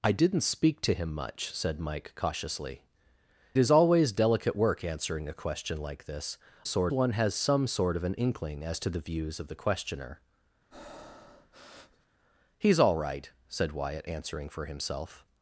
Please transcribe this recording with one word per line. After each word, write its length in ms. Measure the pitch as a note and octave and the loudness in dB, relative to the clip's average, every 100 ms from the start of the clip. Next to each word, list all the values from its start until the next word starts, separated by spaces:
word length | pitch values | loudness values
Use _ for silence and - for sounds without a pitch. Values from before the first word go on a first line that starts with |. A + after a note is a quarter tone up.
"I 80 | A2 | 2
didn't 300 | G2+ F3+ F#3 | 4 2 2
speak 400 | - - D#3 - | -2 2 2 2
to 140 | - | -2
him 180 | F#2 E2 | 0 -2
much," 380 | D2+ B1 - - | -4 -6 -8 -10
said 260 | - F2+ D#2+ | -4 -4 -2
Mike 340 | D#2 D2+ - | -6 -6 -10
cautiously. 720 | - D#2+ - D#2 - C#2 C#2 _ _ _ _ _ _ _ C3 | -4 -4 -2 -8 -6 -8 -10 _ _ _ _ _ _ _ 2
Is 140 | A#2+ | 8
always 400 | D3+ E3+ E3+ D3 | 8 8 6 4
delicate 440 | G2 A2 A2+ A#2+ | 4 4 4 0
work 300 | G2+ A2 F2 | 2 2 2
answering 420 | E2+ D#2 - D#2+ D2 | -4 -6 -4 -4 -4
a 60 | |
question 460 | C#2+ E2 D2 - D#2 | -6 -6 -6 -6 -6
like 260 | D2 C#2 | -6 -8
this 320 | - D2 - - - _ | -10 -8 -8 -12 -18 _
sort 300 | - G2 F2+ | -4 0 2
one 220 | C3+ B2+ | 2 2
has 220 | G#2+ A2 | 2 0
some 320 | - - C#3 C3+ | 0 0 2 2
sort 300 | - F2+ E2+ | 0 0 0
of 80 | |
an 100 | F2+ | -2
inkling 500 | G2 B2 B2 D#2 D2 | 0 -2 -2 -6 -6
as 160 | D#2 E2 | -6 -4
to 100 | G#2 | -4
the 80 | E2+ | -4
views 400 | E2 E2 D#2 D#2 | -4 -4 -4 -6
of 80 | D2 | -10
the 80 | |
questioner. 680 | D#2+ - F#2+ - C#2+ B1 - _ _ _ _ _ - - - - - - - _ - - - - _ _ _ _ _ _ _ | -4 -2 -2 -4 -8 -10 -14 _ _ _ _ _ -20 -18 -18 -18 -20 -20 -20 _ -20 -20 -20 -20 _ _ _ _ _ _ _
"He's 200 | G#3+ E3+ | 4 6
all 180 | A#2+ D#2+ | 6 4
right," 340 | D2 C#2 - _ _ | -2 -6 -10 _ _
said 240 | - E2 | -2 -2
Wyatt, 380 | D2 C#2 D2+ D#2+ | 0 -4 -4 -6
answering 400 | D#2+ - D#2 C#2+ | -8 -6 -8 -8
for 160 | - | -8
himself. 600 | D2 C#2+ - C#2+ D2+ - _ _ | -8 -8 -6 -6 -8 -14 _ _